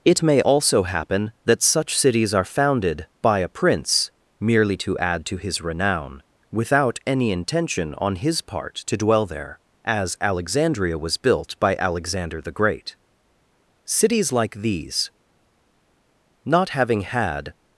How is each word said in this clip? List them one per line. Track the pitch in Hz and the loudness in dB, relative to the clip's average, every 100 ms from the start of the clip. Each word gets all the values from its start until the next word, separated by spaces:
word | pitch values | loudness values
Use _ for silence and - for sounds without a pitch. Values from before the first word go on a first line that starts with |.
It | - 175 | 4 4
may | 160 139 | 4 4
also | - 143 - 120 | 4 4 4 2
happen | 90 90 - 95 107 _ | 2 -4 -2 -2 -2 _
that | - 117 | 0 2
such | - 160 156 - | 2 0 -2 2
cities | 139 113 107 | 2 4 2
are | 101 | 0
founded | 90 - 143 131 95 76 - _ | 0 0 2 2 0 -4 -10 _
by | 117 101 | 2 2
a | 87 | -2
prince | - 180 95 73 - - _ _ _ | 0 0 0 0 -2 -2 _ _ _
merely | 107 113 104 92 | 2 4 4 0
to | - 92 | -2 -2
add | 90 85 | 0 -2
to | 80 | -4
his | 92 98 - | -6 -6 -6
renown, | 82 82 98 87 69 67 _ _ _ | -4 -2 0 0 -4 -14 _ _ _
without | 104 113 143 131 - | -6 0 2 2 -2
any | - 135 120 | -2 0 0
intention | 90 85 165 165 - 78 | 0 -2 -4 -2 -4 -4
on | - 98 | -2 -2
his | 92 139 165 | 0 -2 -4
part | - 85 67 | -6 -8 -8
to | - - 107 | -10 -6 -2
dwell | 107 110 101 | 2 2 2
there, | 76 69 - _ _ | -6 -10 -16 _ _
as | - 110 92 - | -4 -2 -2 -2
Alexandria | 101 90 87 120 160 131 90 82 | -2 -2 -2 0 0 0 -2 -2
was | 80 - | -4 0
built | 131 85 - - | 2 2 -2 -2
by | 101 | 0
Alexander | 95 92 87 85 95 85 80 | 2 -2 -2 -4 -6 -6 -8
the | 80 | -10
Great. | 78 104 78 - - _ _ _ _ _ _ _ _ | -2 0 0 -12 -18 _ _ _ _ _ _ _ _
Cities | - - 220 233 165 | -6 0 2 2 0
like | 123 110 | 0 -2
these, | 104 110 90 - - - _ _ _ _ _ _ _ _ _ _ _ _ _ | -2 -2 -2 -4 -6 -6 _ _ _ _ _ _ _ _ _ _ _ _ _
not | 117 170 185 | 0 2 2
having | 135 120 107 | 0 2 0
had | 92 120 98 73 73 - _ | 0 -2 -2 -4 -8 -18 _